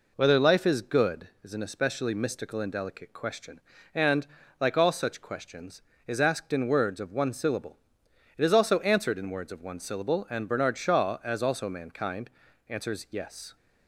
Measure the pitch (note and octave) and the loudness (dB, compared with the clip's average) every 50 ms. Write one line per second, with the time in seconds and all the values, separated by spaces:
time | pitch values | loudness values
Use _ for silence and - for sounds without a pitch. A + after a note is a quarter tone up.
0 | _ _ _ - C3+ C#3 C#3+ C3+ C3+ D3+ F3+ F3+ - F#3 D3+ A#2+ G#2 _ - C#3+ | _ _ _ 2 6 6 6 8 8 6 6 6 4 2 0 0 -2 _ 4 4
1 | A2+ F#2 D#2+ D#2 - - _ _ - G2 G2+ G#2+ G#2 G2+ - _ C#3 C3 - - | 4 4 0 -6 -12 -20 _ _ -16 -10 -8 -8 -8 -8 -4 _ -2 -2 -2 -2
2 | C3 A#2 G#2+ G2+ A#2+ A#2+ - - A2 - - A2 G#2+ G2 F#2 G2+ G2 F#2+ - - | -4 -2 0 -2 -2 -4 -4 -8 -10 -6 -4 -4 -4 -4 -4 -4 -6 -6 -8 -12
3 | F2+ _ _ - - A2+ - - - - D#2+ - _ _ - - - _ _ D#3+ | -20 _ _ -8 -8 -8 -8 -8 -16 -18 -20 -20 _ _ -20 -20 -20 _ _ 2
4 | D#3 D3 C#3+ D3 C#3+ _ - - - _ _ _ C3+ B2+ - D#3+ E3 F3 F3 - | 2 4 2 2 0 _ -20 -20 -20 _ _ _ 0 2 4 4 4 4 4 0
5 | - A#2+ - - - - G2+ - - - - E2+ E2+ F#2 - - _ _ _ _ | -4 -4 -4 -8 -12 -12 -12 -12 -12 -16 -16 -16 -16 -16 -18 -20 _ _ _ _
6 | _ - A#2+ A#2 D3 D#3 D#3+ - _ _ D3+ C#3 B2 A#2+ C#3+ C#3+ A#2 G2+ F#2 G2 | _ -8 0 2 2 2 2 0 _ _ -2 -2 0 2 2 2 2 0 -2 -6
7 | G#2 F2 F#2+ B2+ C#3+ C3 A#2 - - D#3 B2+ G2+ - D#2+ - _ _ _ _ _ | -10 -6 -4 -2 -2 -2 -2 -2 -2 -2 -2 -2 -6 -10 -18 _ _ _ _ _
8 | _ _ _ _ _ _ _ - C#3+ E3 F#3+ A3+ G#3+ A3 G3+ E3+ - G3 G#3+ G#3 | _ _ _ _ _ _ _ 0 2 6 6 6 6 6 2 2 4 2 2 2
9 | - B2+ G#2+ F#2 G2 F#2+ F#2 F#2+ F2+ - F#2+ E2 E2+ F#2 F2+ F2 - - G#2+ G2 | 2 -2 -4 -2 -4 -6 -6 -8 -8 -10 -12 -12 -10 -12 -10 -10 -8 -8 -6 -4
10 | G2 A#2 D#3+ F#3+ G3+ - A#2+ A2+ A2 F#2+ A#2+ B2 C#3 C3 A#2 - - - F3+ D3 | 0 0 0 -2 -2 -6 -6 -6 -2 -2 0 2 2 0 0 0 0 2 2 4
11 | G#2 F#2 A2 - - A#2 A#2 G#2+ B2 C3 B2+ - - G2 F#2 F2 E2+ E2 _ - | 2 0 -2 -6 -6 -6 -4 0 0 -2 -2 -2 -6 -6 -6 -8 -10 -14 _ -6
12 | A2 F#2+ F2+ G2+ A#2+ - _ _ _ _ _ _ _ - A#2 G#2+ - A#2+ G#2+ F#2+ | -6 -6 -4 -6 -10 -12 _ _ _ _ _ _ _ -10 -10 -6 -6 -6 -6 -6
13 | - _ - G2+ F2 - - - - - - _ _ _ _ _ _ | -8 _ -8 -8 -8 -8 -12 -16 -16 -18 -18 _ _ _ _ _ _